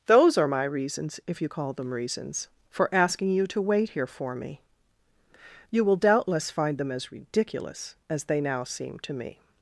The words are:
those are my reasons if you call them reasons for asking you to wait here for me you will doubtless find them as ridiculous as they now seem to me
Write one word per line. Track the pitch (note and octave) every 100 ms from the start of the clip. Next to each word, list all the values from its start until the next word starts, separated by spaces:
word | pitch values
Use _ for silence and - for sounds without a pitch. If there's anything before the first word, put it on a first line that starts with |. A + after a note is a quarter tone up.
| -
those | A#3 E4 D4
are | D3
my | C3+
reasons | C#3 C#3+ C3+ D3+ D3+ - -
if | E3+
you | D3+
call | - C#3
them | C#3 B2+
reasons | B2 B2 - B2+ C#3+ - _ _
for | - F#3
asking | F#3+ F3+ - F#3+
you | F#3+ F#3+
to | G#3+
wait | G3 G#3 A3
here | D#3 B2+
for | - C3
me | B2+ C3 C#3+ _ _ _ _ _ _ _ - - - _
you | A3+
will | G#3 F#3+
doubtless | G#3 A3 - D#3+ -
find | - D3+ C#3+
them | C#3
as | B2+ -
ridiculous | - - A3 A3 - - - - - -
as | D3+
they | - D3
now | C#3+ B2+
seem | B2+ - C3 -
to | -
me | C3+ - - _ _